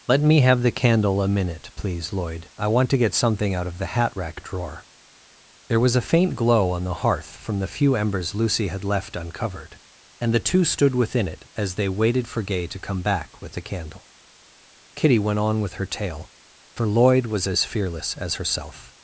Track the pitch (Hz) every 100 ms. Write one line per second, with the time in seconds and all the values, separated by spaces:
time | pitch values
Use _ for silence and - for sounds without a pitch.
0 | - 139 151 156 127 127 120 - 120 113
1 | 101 98 98 101 90 82 - - 101 87
2 | 80 98 85 82 - - 107 117 131 131
3 | 113 - 120 107 104 92 87 87 92 113
4 | 120 98 82 - - 92 80 76 - -
5 | - - - - - - - 113 123 120
6 | - 165 180 135 117 117 92 90 90 87
7 | 120 92 - - - 101 95 - 143 120
8 | 104 95 85 101 113 - 98 98 98 101
9 | - 87 85 - 110 87 69 - - -
10 | _ - 117 113 - 185 180 - 143 127
11 | 113 127 95 - - - 101 90 98 95
12 | 110 123 117 - 98 92 87 - - 95
13 | 95 92 - - 85 - - 92 78 -
14 | - - - _ - _ - - - -
15 | 151 117 104 104 107 110 101 - 95 -
16 | 101 78 78 _ - - - - 113 107
17 | 127 131 120 107 98 90 - 110 95 82
18 | - - 87 - - - 80 - - -